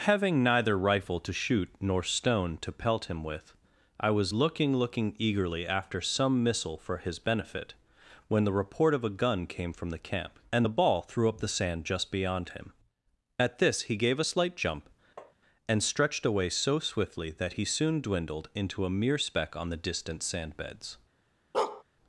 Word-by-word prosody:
Having 200 -8 +5
neither 120 -4 +5
rifle 100 -2 +2
to 85 +3 -7
shoot 95 +1 +1
nor 95 -2 +1
stone 90 -2 +1
to - - -7
pelt 115 -1 -1
him 80 -4 -7
with, 75 0 -9 0.4
I 105 - +3
was 105 -2 +2
looking 150 +3 +2
looking 120 -4 0
eagerly 95 -6 0
after 95 0 -2
some 130 +7 +2
missile 115 -9 0
for - - -6
his - - -6
benefit, 110 -2 -3 0.6
when 105 -1 +4
the 100 - +1
report 100 +11 +3
of 130 -5 0
a 110 - +1
gun 100 -3 0
came 85 -1 -6
from 85 - -8
the 80 - -6
camp, - - -6
and 120 -1 +5
the 110 -1 +1
ball 85 - +5
threw 115 +4 0
up 110 - -1
the 110 - -3
sand 85 -6 -1
just 95 +2 -1
beyond 95 -2 -2
him; - - -14 0.7
at - - +2
this - - +3
he 115 - 0
gave 120 +6 +2
a 160 - +2
slight 175 +2 +1
jump, 80 - -2 0.8
and 110 -2 +3
stretched 145 0 +2
away 95 -5 +2
so 140 - +2
swiftly 90 - -3
that 90 +4 -5
he 105 - 0
soon 155 +6 +2
dwindled 80 - -4
into 100 -1 -3
a 90 +1 -2
mere 130 +8 +2
speck 145 - -1
on 85 0 -5
the 85 -1 -7
distant 80 -3 -4
sand 80 -5 -4
beds. - - -10
100 Hz, 180 wpm, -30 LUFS, 90-120 Hz, 0.8 s, Having